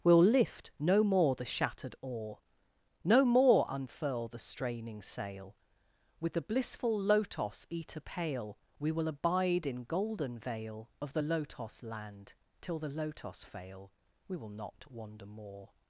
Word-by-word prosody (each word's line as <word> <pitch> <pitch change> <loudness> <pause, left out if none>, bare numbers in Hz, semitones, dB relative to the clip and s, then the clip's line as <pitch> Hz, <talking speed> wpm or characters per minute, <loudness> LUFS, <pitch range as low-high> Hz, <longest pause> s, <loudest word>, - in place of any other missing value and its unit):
We'll 170 0 +9
lift 235 +5 +4
no 185 +8 +5
more 185 -10 +4
the 125 - -7
shattered - - -2
oar, 115 -5 -7 0.6
No 250 +6 +8
more 250 -3 +7
unfurl 135 -2 -4
the 120 +1 -11
straining 115 -3 -3
sail; 95 0 -6 0.6
With 165 -1 -3
the 170 - 0
blissful 235 0 +1
Lotos 200 - +1
eater 165 -2 -6
pale 140 - -5 0.2
We 150 +2 0
will 160 0 -1
abide 175 +2 +1
in 125 -2 -4
golden 165 - -3
vale 110 -1 -7
Of 145 -2 -6
the 155 - 0
Lotos 150 -7 -2
land, 105 -3 -10 0.3
till 170 -3 -3
the 155 -1 -5
Lotos 155 +1 -6
fail; 95 +1 -13 0.4
We 185 - -4
will 110 -10 -10
not 105 +1 -11
wander 105 -3 -12
more. 100 -2 -14
140 Hz, 145 wpm, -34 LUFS, 110-175 Hz, 0.6 s, We'll